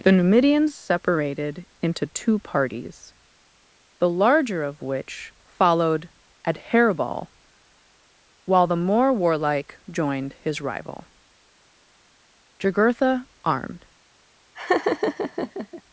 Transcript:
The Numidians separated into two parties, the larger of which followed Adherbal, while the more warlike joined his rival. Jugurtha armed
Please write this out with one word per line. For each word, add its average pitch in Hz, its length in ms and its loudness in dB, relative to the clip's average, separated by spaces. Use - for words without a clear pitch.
The 190 80 8
Numidians 254 600 4
separated 151 920 -4
into 165 240 -2
two 220 320 -2
parties, - 720 -4
the 175 100 2
larger 208 540 2
of 143 180 -8
which - 500 -8
followed 170 640 2
Adherbal, 175 840 0
while 185 200 4
the 170 120 -2
more 214 360 2
warlike 151 640 0
joined 139 500 -2
his 147 180 -4
rival. - 460 -8
Jugurtha 247 680 0
armed 165 400 -4